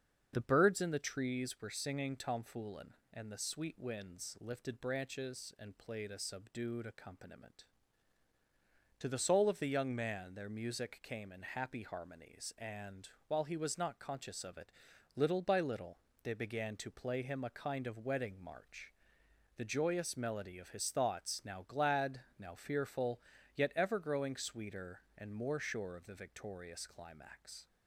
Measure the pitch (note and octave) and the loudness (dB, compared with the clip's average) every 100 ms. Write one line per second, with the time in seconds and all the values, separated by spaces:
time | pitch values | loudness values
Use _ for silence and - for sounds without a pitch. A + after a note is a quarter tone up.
0 | _ _ _ A#2+ - C3+ G3 G3 F3+ D3 | _ _ _ -2 6 10 10 8 2 2
1 | - - B2+ B2+ B2+ - G#2 - D3 C#3 | 0 0 2 2 -2 -4 -6 -4 -2 0
2 | C#3 C3 - A#2 A#2 A#2+ G#2+ E2+ C2+ - | 0 -2 0 -2 -2 -6 -6 -6 -12 -18
3 | _ A2+ A2 G#2 - - D#3+ - B2 G#2+ | _ -10 -8 -4 -4 -2 -4 -4 -4 -4
4 | G2 F2+ - - G#2+ A#2+ - A#2 B2+ C3 | -6 -8 -10 -8 -6 -4 -4 -2 0 0
5 | C3+ - C3 B2 - - G#2+ - - A2 | -2 -4 -4 -6 -10 -10 -12 -12 -6 -4
6 | G#2 G2 - G2 G#2+ A#2+ A#2+ A#2+ A2 - | -4 -4 -6 -6 -8 -2 -2 -2 -4 -8
7 | G2 F#2 F2+ B1+ - - - _ _ _ | -14 -12 -14 -14 -18 -20 -20 _ _ _
8 | _ _ _ _ _ _ _ _ _ _ | _ _ _ _ _ _ _ _ _ _
9 | C3+ B2+ - F#3+ G#3 F#3 D3 C#3 C3+ A#2+ | 0 2 8 8 8 4 2 4 4 2
10 | A2+ G2+ F#2 F#2+ G2+ G#2+ A#2 A#2 A#2+ - | 0 0 -4 -8 -6 -2 -2 -2 -4 -6
11 | - A2+ G2 F#2 F#2+ B2+ B2+ B2 G2 F2+ | -8 -8 -8 -10 -6 -2 -2 -4 -6 -6
12 | F2 E2+ D2+ - - - A2+ G#2 G2+ F#2+ | -8 -12 -16 -10 -10 -6 -6 -6 -8 -10
13 | - - _ D#3 D3 E3 D3+ D#3+ E3+ - | -16 -20 _ 2 2 0 0 2 -2 -2
14 | - C3+ - F#2 F#2 F2+ - - - - | -6 -4 -4 -6 -8 -10 -14 -18 -20 -20
15 | _ - D3+ F#3 F3+ F#3 D3+ G#2+ F2+ - | _ 2 4 6 6 6 6 0 -4 -12
16 | _ _ A#2+ G#2+ A2+ A2+ A2 G#2+ A2+ - | _ _ -4 -2 0 0 -2 -2 -8 -4
17 | B2+ B2+ B2+ C3+ A#2+ - D3 C#3 A#2+ A2 | 0 0 0 -2 -4 -2 -2 0 -2 -4
18 | A#2 C3+ A#2 F#2+ F2 C2+ - - - _ | 0 0 0 -4 -10 -12 -12 -14 -14 _
19 | - _ _ _ _ - A2 B2+ E3 F3 | -20 _ _ _ _ -8 -2 2 4 4
20 | E3 - A#2 G#2+ F#2+ F2+ F2+ E2 - - | 0 0 0 0 -4 -10 -10 -4 0 4
21 | A#2+ F2 - - G#2 F#2+ F#2 B2+ D3 C#3+ | 4 4 -4 -4 -4 -8 -6 2 4 6
22 | C#3 C3 - - F#2+ E2+ - C#3+ C3+ - | 2 -2 -14 -10 -10 -8 0 2 2 2
23 | B2 A#2+ - - - - C#3+ D#3+ F#3+ G#3+ | 2 0 -8 -20 -10 2 4 6 2 2
24 | D#3 C#3+ C#3 C3 - A#2 G#2+ F#2+ F#2 F2+ | 2 2 2 -2 -4 -4 -6 -6 -8 -10
25 | _ - G#2 G#2 B2 D3 - A#2 F#2+ F2 | _ -10 -8 -2 0 0 0 -2 -2 -4
26 | F2 F#2 F#2 - G#2+ F#2 F2 E2+ - - | -10 -10 -10 -8 -8 -8 -8 -8 -10 -10
27 | E2+ D#2+ - - - - - _ | -12 -12 -16 -16 -14 -16 -16 _